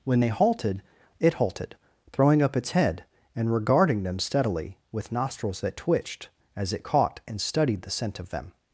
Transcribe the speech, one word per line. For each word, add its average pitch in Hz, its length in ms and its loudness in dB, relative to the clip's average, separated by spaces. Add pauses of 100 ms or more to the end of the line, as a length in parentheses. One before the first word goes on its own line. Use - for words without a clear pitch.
When 127 160 2
they 120 120 4
halted, 110 540 0 (360)
it 160 160 4
halted, - 400 -4 (380)
throwing 147 280 6
up 139 140 2
its 123 180 -2
head 117 340 2 (300)
and 113 180 0
regarding 120 500 2
them 92 160 -4
steadily 95 600 -2 (140)
with 110 200 -6
nostrils 117 480 -4
that 98 160 -4
twitched - 520 -4 (260)
as 98 180 -4
it - 120 -6
caught - 440 0
and 107 140 -8
studied 127 420 0
the 98 80 -14
scent - 280 -6
of 87 120 -12
them. 76 220 -8 (200)